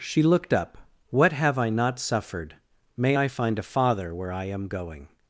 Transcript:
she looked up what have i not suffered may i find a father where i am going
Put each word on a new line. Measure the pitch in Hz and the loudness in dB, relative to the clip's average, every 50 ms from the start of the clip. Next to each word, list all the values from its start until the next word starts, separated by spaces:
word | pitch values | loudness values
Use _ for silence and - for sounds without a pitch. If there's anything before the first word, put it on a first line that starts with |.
| - | -12
she | - - 160 151 | 0 0 2 4
looked | 160 175 170 - - | 4 4 2 2 0
up | - 95 85 - - - - - _ _ _ _ | 0 0 0 -4 -12 -20 -20 -20 _ _ _ _
what | 123 127 156 180 | 2 4 4 4
have | 156 135 156 147 135 127 | 4 2 0 2 2 2
i | 120 110 | 0 0
not | 110 113 120 127 127 123 | 2 2 0 0 -2 -4
suffered | - - 120 107 - - - 87 82 78 - _ _ _ _ _ _ _ _ | -4 -2 -2 -2 -2 -4 -8 -8 -8 -10 -14 _ _ _ _ _ _ _ _
may | - 120 131 139 | -2 0 2 2
i | 139 139 | 2 0
find | 135 - - 120 113 110 104 | 0 -2 -2 -2 0 0 -2
a | 92 - | -4 -2
father | - 139 127 123 113 98 92 85 85 | 0 2 2 4 2 0 -2 -6 -6
where | 87 92 90 | -6 -6 -6
i | 92 92 95 | -4 -4 -4
am | 95 101 98 98 92 | -4 -4 -6 -6 -6
going | 101 92 87 85 78 71 71 - _ _ _ | -6 -6 -6 -8 -10 -14 -16 -20 _ _ _